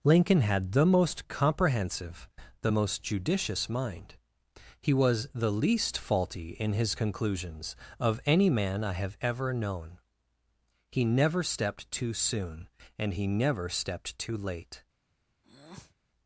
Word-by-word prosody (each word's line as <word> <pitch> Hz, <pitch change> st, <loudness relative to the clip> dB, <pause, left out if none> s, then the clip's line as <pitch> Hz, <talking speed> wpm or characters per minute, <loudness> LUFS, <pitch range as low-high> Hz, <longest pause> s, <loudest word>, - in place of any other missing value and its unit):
Lincoln 175 Hz, +4 st, +7 dB
had 100 Hz, -4 st, 0 dB
the 145 Hz, -, +6 dB
most 180 Hz, -3 st, +3 dB
comprehensive, 115 Hz, -, 0 dB, 0.3 s
the 110 Hz, -, +1 dB
most 105 Hz, -3 st, 0 dB
judicious 140 Hz, -, -1 dB
mind; 120 Hz, -5 st, -5 dB, 0.7 s
he 145 Hz, -, +2 dB
was 125 Hz, -3 st, +3 dB
the 115 Hz, -3 st, 0 dB
least 210 Hz, -, +1 dB
faulty 90 Hz, -2 st, -2 dB
in 110 Hz, +3 st, -3 dB
his 110 Hz, 0 st, +1 dB
conclusions 95 Hz, -7 st, -4 dB, 0.2 s
of 115 Hz, +1 st, +1 dB
any 180 Hz, +6 st, +6 dB
man 100 Hz, -2 st, 0 dB
I 100 Hz, -, -2 dB
have 100 Hz, +2 st, -5 dB
ever 125 Hz, +2 st, -1 dB
known. 90 Hz, -7 st, -5 dB, 0.9 s
He 130 Hz, -, 0 dB
never 145 Hz, +10 st, +3 dB
stepped 105 Hz, -9 st, -3 dB
too 120 Hz, -3 st, -2 dB
soon, 95 Hz, -6 st, -1 dB, 0.3 s
and 105 Hz, -3 st, -2 dB
he 100 Hz, +2 st, -3 dB
never 105 Hz, -3 st, 0 dB
stepped -, -, -4 dB
too 115 Hz, -1 st, -4 dB
late. 95 Hz, -5 st, -9 dB
110 Hz, 130 wpm, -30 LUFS, 95-135 Hz, 0.9 s, Lincoln